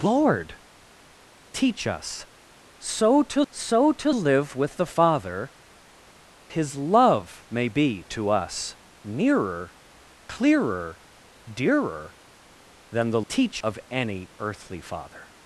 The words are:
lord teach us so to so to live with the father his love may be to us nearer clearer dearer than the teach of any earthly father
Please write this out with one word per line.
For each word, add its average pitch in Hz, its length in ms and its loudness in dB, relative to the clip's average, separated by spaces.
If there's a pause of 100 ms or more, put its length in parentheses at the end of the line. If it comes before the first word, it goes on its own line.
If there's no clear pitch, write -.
lord 208 520 2 (960)
teach - 320 -2
us - 400 -6 (540)
so 247 420 4
to - 300 0
so 254 400 2
to - 200 0
live 147 440 2
with 139 220 -2
the 180 100 0
father 127 680 0 (920)
his 147 280 -4
love 151 760 2
may 120 180 0
be 113 360 0
to 104 240 -4
us 95 460 -2 (280)
nearer 107 720 -2 (520)
clearer 131 720 0 (520)
dearer 107 680 -2 (720)
than 117 220 -2
the 110 180 0
teach - 340 -2
of 110 160 -4 (100)
any 107 400 -6 (100)
earthly 101 420 -10
father - 520 -14 (120)